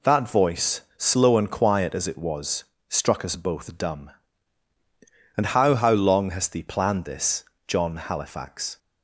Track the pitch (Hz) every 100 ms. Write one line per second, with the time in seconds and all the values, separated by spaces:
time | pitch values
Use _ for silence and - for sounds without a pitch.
0 | - 143 120 107 90 85 - - _ _
1 | - 127 127 117 104 - 110 101 87 92
2 | 90 - 82 76 73 - _ _ _ -
3 | - 107 92 85 90 78 - 82 87 73
4 | 71 _ _ _ _ _ _ _ _ _
5 | _ _ _ - 104 123 139 131 117 107
6 | 98 95 98 92 - 85 80 - 98 98
7 | 80 67 - - _ _ - 92 85 80
8 | - 78 73 - 67 - - - _ _